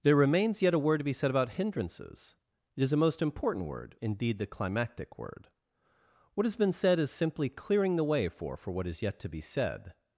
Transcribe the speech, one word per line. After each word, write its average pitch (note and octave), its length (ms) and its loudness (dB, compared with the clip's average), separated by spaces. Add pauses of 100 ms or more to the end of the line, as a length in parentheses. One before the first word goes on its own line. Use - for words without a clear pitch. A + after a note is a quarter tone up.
There D3 120 6
remains F3 480 4
yet F3+ 100 6
a E3 60 2
word D3+ 200 2
to D3 60 -4
be C#3+ 100 -2
said C#3 160 0
about C3 240 0
hindrances. G2 800 -6 (400)
It B2+ 80 2
is C3+ 100 2
a D3 40 4
most D#3 240 2
important D3 440 -2
word; B1+ 340 -10
indeed A2 400 -2
the G#2 80 -2
climactic A2 720 -4
word. - 320 -14 (840)
What G3+ 100 0
has A3 100 0
been G3+ 160 2
said F3+ 280 2
is D3+ 120 0
simply D#3 380 -2
clearing F#3+ 480 0
the D#3+ 80 2
way C#3+ 240 2
for C#2+ 260 -6
for - 160 -8
what F2+ 160 -4
is E2+ 140 -6
yet G2+ 180 -4
to G2 100 -8
be D#2 120 -8
said. F2+ 540 -6 (220)